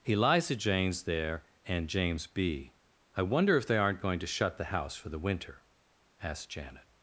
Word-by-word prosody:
"Eliza 140 +9 +5
Jane's 95 -4 +1
there, 80 -2 -2 0.2
and 85 -3 -2
James 85 -2 0
B. 80 -8 -3 0.4
I 95 - +1
wonder 160 - +5
if 140 - 0
they 115 - +4
aren't 100 -2 +2
going 95 -4 0
to 85 - -5
shut 85 - 0
the - - -4
house - - -3
for - - -10
the 80 - -7
winter?" 95 +1 -4 0.6
asked - - -7
Janet. - - -11
95 Hz, 180 wpm, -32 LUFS, 85-105 Hz, 0.6 s, Eliza